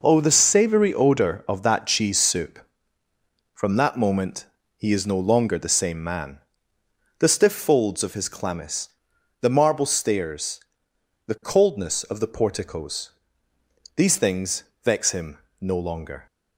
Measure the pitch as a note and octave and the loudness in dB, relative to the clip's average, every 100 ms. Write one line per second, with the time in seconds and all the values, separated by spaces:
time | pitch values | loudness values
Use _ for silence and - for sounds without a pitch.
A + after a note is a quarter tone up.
0 | D3+ D#3+ D3+ - - G3+ A3+ G#3+ G3+ - | 6 4 4 4 4 4 4 4 2 4
1 | C#3 C#3 F#2 - - G2 A2 A2 - - | 4 4 2 0 -6 0 2 0 0 -2
2 | G#2 F#2+ - F2+ D#2 - _ _ _ _ | 0 0 0 -2 -6 -12 _ _ _ _
3 | _ _ _ _ _ - G#2 G2+ C#3+ B2+ | _ _ _ _ _ -6 -2 0 0 0
4 | G#2 G2 F#2+ - - _ _ _ G#2+ G2+ | -2 0 -4 -8 -18 _ _ _ -2 -2
5 | G2+ F#2+ F#2 A#2 A2+ F2 E2+ - F#2 E2 | 0 -2 2 2 2 -4 -2 -2 -2 -6
6 | E2 F2 D2 C#2+ _ _ _ _ _ _ | -8 -8 -10 -14 _ _ _ _ _ _
7 | _ _ E3 - G#3 G3+ - C#3 G#2+ F#2 | _ _ 0 4 2 2 2 2 2 -2
8 | F#2+ G#2 - - F#2+ F2 D2+ - - _ | -6 -6 -10 -6 -6 -6 -8 -10 -10 _
9 | _ _ _ _ A#2+ C3+ D3+ C#3+ C#3 - | _ _ _ _ 0 4 2 2 -2 -2
10 | - G2+ E2 D2+ - - _ _ _ _ | 0 -2 -2 -8 -10 -10 _ _ _ _
11 | _ _ - A2 - G3 G3+ F#2+ F2 - | _ _ -10 -8 0 4 4 2 -6 -6
12 | - G#2+ A2 - A2 - - E2 D2 - | -6 -6 -6 -2 -2 -2 -8 -10 -10 -10
13 | - _ _ _ _ _ _ _ - - | -12 _ _ _ _ _ _ _ -10 0
14 | F#3+ - G#2 F#2 F#2 - _ _ - G#2+ | 2 2 0 0 -4 -6 _ _ -2 0
15 | - F#2 D#2+ C#2+ _ _ F#2+ F2+ F2 E2 | -2 -4 -10 -16 _ _ -4 -4 -4 -8
16 | D#2 C#2 _ _ _ | -10 -16 _ _ _